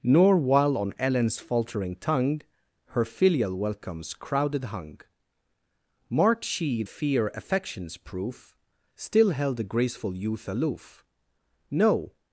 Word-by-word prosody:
Nor 180 +10 +7
while 140 -1 +4
on 100 0 -3
Ellen's 125 -4 +1
faltering 115 -6 -2
tongue 140 - 0 0.5
Her 120 -2 0
filial 120 - +2
welcomes 95 -5 -5
crowded 145 -2 -2
hung, 90 -10 -10 1.1
Marked 230 +2 +3
she 135 - -1
fear 135 -2 0
affection's 115 - -4
proof 95 +6 -9 0.4
Still 220 -2 +4
held 140 -5 -2
a - - -1
graceful 115 -2 -2
youth 110 +3 -5
aloof; - - -4 0.7
No! - - +2
125 Hz, 110 wpm, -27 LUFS, 105-145 Hz, 1.1 s, Nor